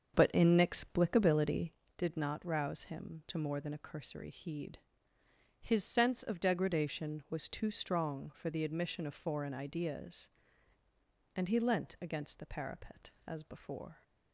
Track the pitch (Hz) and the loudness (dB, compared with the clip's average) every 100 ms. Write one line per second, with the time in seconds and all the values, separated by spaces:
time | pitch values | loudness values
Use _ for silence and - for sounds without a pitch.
0 | _ - 160 - 170 175 175 - - - | _ 4 6 8 8 8 6 2 -2 2
1 | 175 240 190 151 151 147 170 _ _ - | 4 6 6 4 2 0 -4 _ _ -4
2 | 170 156 147 147 175 156 143 151 - 160 | -2 0 -4 -4 -2 -2 -2 -4 -8 -10
3 | - 160 - 165 147 143 147 151 - 156 | -10 -12 -8 -4 -2 -4 -6 -10 -10 -10
4 | - - 151 - - 151 - - _ _ | -10 -10 -12 -10 -8 -8 -8 -12 _ _
5 | _ _ _ _ _ _ - 220 - - | _ _ _ _ _ _ 0 0 2 4
6 | 240 247 - 180 185 180 185 170 151 - | 4 2 -4 0 2 2 2 2 0 -2
7 | 151 151 - 160 - - 214 - - 180 | -6 -8 -6 -6 -6 -4 -4 -4 -2 0
8 | 156 139 147 - 165 156 156 165 170 - | 0 -4 -8 -6 -4 -2 -2 0 -2 -2
9 | 151 - 170 147 143 131 143 165 170 139 | -6 -4 -4 -2 -2 -4 -4 -2 -2 -4
10 | - - - _ _ _ _ _ _ _ | -8 -10 -12 _ _ _ _ _ _ _
11 | _ _ _ - 180 233 240 190 156 - | _ _ _ -4 0 2 4 2 0 -10
12 | 175 156 147 - - - 135 - - - | -6 -6 -6 -10 -8 -6 -6 -8 -14 -14
13 | - _ - 160 156 - - 143 - 160 | -18 _ -10 -10 -10 -16 -10 -10 -10 -16
14 | _ _ _ | _ _ _